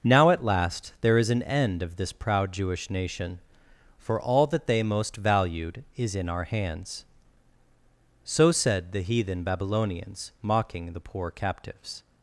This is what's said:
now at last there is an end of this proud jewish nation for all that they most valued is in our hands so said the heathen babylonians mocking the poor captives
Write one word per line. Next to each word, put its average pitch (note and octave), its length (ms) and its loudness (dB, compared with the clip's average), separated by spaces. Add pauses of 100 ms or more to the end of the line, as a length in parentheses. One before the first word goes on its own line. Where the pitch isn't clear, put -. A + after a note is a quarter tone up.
now C#3+ 280 8
at E3+ 120 0
last F2+ 580 0
there A2+ 180 6
is A2 100 2
an A#2+ 140 0
end G#2+ 400 0
of E2+ 140 -8
this F#2+ 140 -4
proud G2 400 0
jewish F#2 380 -4
nation F2+ 500 -4 (600)
for A2+ 200 -2
all C#3 280 4
that D#3+ 180 -2
they A2+ 160 2
most G#2+ 340 0
valued F#2+ 680 0 (120)
is A2 200 -2
in F#2 120 -2
our F2 180 -2
hands F2+ 600 -6 (1200)
so D#3+ 280 4
said F#2+ 420 0
the G2+ 80 -2
heathen F#2+ 420 -2
babylonians F#2+ 880 -4 (100)
mocking F#2 520 -2
the E2 100 -10
poor F2 300 -6
captives - 720 -8 (200)